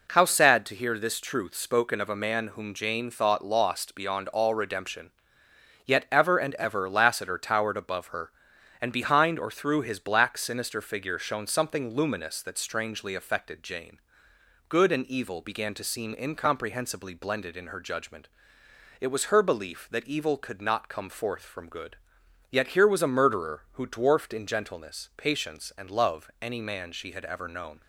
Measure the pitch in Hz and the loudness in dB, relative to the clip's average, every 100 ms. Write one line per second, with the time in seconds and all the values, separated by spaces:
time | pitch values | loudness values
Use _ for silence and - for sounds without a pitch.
0 | - 175 180 - 147 120 101 101 120 110 | 6 6 6 8 8 8 2 -4 -2 0
1 | 113 - - 135 90 - - 120 117 107 | -2 -4 -4 -4 -4 -8 0 2 2 -2
2 | 104 101 107 113 110 104 107 95 110 113 | -4 -2 -2 -2 -4 -10 -10 -6 -4 -4
3 | 120 - 107 104 98 110 98 87 - - | -6 0 2 2 2 2 2 0 -8 -6
4 | 98 98 95 107 113 110 98 95 92 90 | -4 -4 -2 2 2 2 -2 -4 -6 -12
5 | 82 _ _ _ _ _ _ _ - 131 | -14 _ _ _ _ _ _ _ 2 2
6 | - 143 160 180 139 - 110 104 95 101 | 4 4 6 2 0 -2 -2 -2 0 6
7 | 120 - 92 90 - 110 104 101 90 90 | 4 4 -6 -6 0 2 2 -2 -4 -6
8 | - 87 80 _ _ _ - - 123 120 | -6 -10 -10 _ _ _ -20 -8 -4 -2
9 | 110 147 165 165 110 - 143 151 120 98 | 2 4 4 0 -6 -4 0 0 0 -6
10 | - 107 123 - - 123 117 110 - 107 | 2 4 4 2 -6 -6 -4 -6 -6 -6
11 | 92 87 - 107 104 - 160 160 123 117 | -4 -6 -4 -6 -2 0 0 -2 -2 0
12 | 156 98 78 - - - - 113 110 104 | 0 -2 -6 -8 -8 -8 -4 -4 -4 -6
13 | 101 95 - 104 - 82 - 87 82 82 | -6 -8 -2 -4 -4 -14 -10 -10 -10 -20
14 | _ _ _ _ _ _ _ 160 185 139 | _ _ _ _ _ _ _ 4 6 4
15 | - 127 110 87 104 101 107 101 104 - | 0 -4 -4 -6 -8 -6 -6 -4 -6 -6
16 | 110 110 135 156 151 135 113 117 123 98 | -8 -6 -8 0 0 0 -2 -4 -6 -8
17 | 92 85 95 107 90 85 87 95 92 85 | -12 -10 -6 -4 -6 -12 -12 -12 -8 -8
18 | - 80 - _ _ _ - - - - | -8 -18 -20 _ _ _ -20 -20 -20 -6
19 | 131 135 - 208 190 120 95 82 - 117 | -2 -2 6 6 6 2 -2 -10 -6 -6
20 | 113 151 151 139 - 98 104 110 - - | -2 -2 0 -2 -4 -4 0 0 -2 -8
21 | 95 - 107 90 - - 85 85 82 - | -8 -4 -4 -4 -10 -16 -12 -12 -12 -16
22 | _ _ _ _ _ 127 131 180 208 190 | _ _ _ _ _ -2 2 6 6 6
23 | 156 127 135 104 80 76 _ - 127 113 | 2 6 6 4 -4 -10 _ -10 -8 0
24 | 127 151 - 110 98 110 101 87 78 - | 4 4 2 -8 -4 -4 -4 -12 -12 -14
25 | - - 147 147 - 78 - - 98 104 | -16 -6 -2 -2 -6 -10 -14 -14 -6 0
26 | 110 80 - _ 117 120 107 98 87 - | 2 0 -12 _ -8 -6 -6 -8 -8 -10
27 | 92 92 82 90 87 87 82 76 | -10 -12 -10 -10 -8 -10 -12 -14